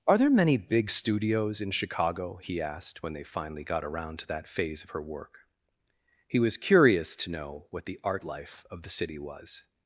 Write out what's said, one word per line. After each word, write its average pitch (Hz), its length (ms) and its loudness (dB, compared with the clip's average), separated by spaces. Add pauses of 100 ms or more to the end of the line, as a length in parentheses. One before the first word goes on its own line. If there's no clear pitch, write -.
"Are 190 100 8
there 262 120 6
many 170 280 8
big 107 340 2
studios 107 680 0
in 98 120 -4
Chicago?" 90 720 -2
he 85 200 -4
asked 76 400 -8
when 80 120 -8
they 71 100 -10
finally 78 400 -8
got 80 200 -4
around 80 360 -8
to - 80 -16
that 78 200 -8
phase 78 360 -6
of - 80 -20
her 78 120 -8
work. 76 380 -12 (840)
He - 120 -2
was 113 180 2
curious 123 600 4
to - 140 -8
know 76 400 -10
what 85 160 -10
the 90 180 -12
art 95 200 -2
life 73 480 -12
of 87 120 -14
the - 60 -12
city 80 280 -4
was. 73 460 -12 (240)